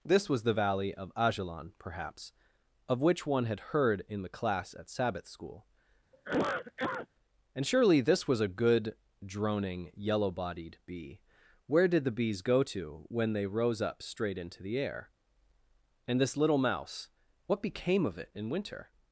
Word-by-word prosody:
This 195 +2 +4
was 130 -6 +1
the 115 -1 +3
valley 100 -2 0
of 95 -2 -11
Ajalon, 100 -8 -1
perhaps, - - -10 0.6
of 125 +1 0
which 170 +1 +3
one 130 -4 +1
had 105 -4 -6
heard 115 - +3
in 105 -2 -6
the 90 - -9
class - - -2
at - - -17
Sabbath - - -2
school. - - -15 1.9
And 135 +2 -3
surely 235 - +7
this 180 +8 +3
was 130 -6 +2
a 105 - +2
good, 115 +2 +3 0.3
droning, 100 -3 -3
yellow 105 -1 0
bodied 85 -2 -8
bee 90 -1 -12 0.5
where 170 +6 +7
did 170 -4 +3
the 135 - 0
bees 110 -4 -2
go 125 +7 +4
to 80 - -7
when 115 -2 0
they 100 -1 -1
rose 115 +2 0
up - - -3
straight 100 -4 -4
into 85 0 -11
the 105 +7 -3
air? 140 - -4 1.0
And 125 0 +1
this 135 -1 +2
little 155 +1 +4
mouse, 130 -3 -1 0.4
what 200 +3 0
became 185 -3 +1
of - - -5
it - - -10
in 105 +1 -7
winter? 200 - -6
115 Hz, 165 wpm, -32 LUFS, 100-140 Hz, 1.9 s, surely